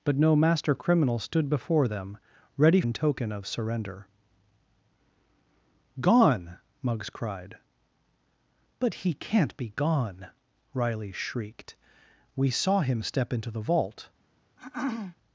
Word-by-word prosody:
But 145 -2 +1
no 155 +1 +6
master 155 -1 +4
criminal 140 -7 +2
stood 160 +6 -1
before 150 0 +2
them, 100 -2 -7 0.4
ready 160 +6 +7
in 120 -8 -1
token 130 -5 -1
of 100 -1 -8
surrender! 110 -4 -5 1.9
"Gone!" 125 - +5 0.3
Muggs 115 -5 -3
cried. 100 -1 -8 1.2
"But 245 -2 +1
he 180 -3 -1
can't 195 +3 0
be 120 -4 -7
gone!" 125 - -1 0.5
Riley 115 -5 -2
shrieked. 110 +3 -7 0.6
"We 135 0 +2
saw 195 +10 +2
him 130 -8 0
step 125 +1 -2
into 115 0 -4
the 110 0 -6
vault! 170 +11 -1
125 Hz, 115 wpm, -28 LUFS, 110-155 Hz, 1.9 s, ready